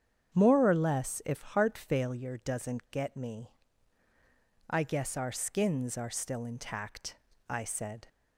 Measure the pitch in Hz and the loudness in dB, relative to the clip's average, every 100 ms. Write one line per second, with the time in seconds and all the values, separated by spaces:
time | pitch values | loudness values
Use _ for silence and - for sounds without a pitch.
0 | _ _ _ 175 214 277 233 165 160 139 | _ _ _ 6 8 8 6 6 4 2
1 | - - - 143 - 202 220 - - 139 | 0 -6 -4 -4 -2 2 2 -2 -2 0
2 | 127 123 127 123 - 123 - 123 _ 143 | 0 -4 -6 -6 -4 -2 -2 -6 _ -4
3 | 143 139 120 110 113 _ _ _ _ _ | -4 -6 -8 -8 -14 _ _ _ _ _
4 | _ _ _ _ _ _ - 165 151 147 | _ _ _ _ _ _ -4 -2 0 -2
5 | 131 143 127 - - - 208 143 127 123 | -2 -4 -4 -4 -4 0 0 0 -2 -4
6 | 117 - - 123 117 120 - 107 107 - | -6 -6 -6 -6 -6 -8 -8 -6 -8 -10
7 | - - _ _ - 123 107 - 107 113 | -14 -14 _ _ -6 -6 -4 -6 -6 -8
8 | - _ _ | -16 _ _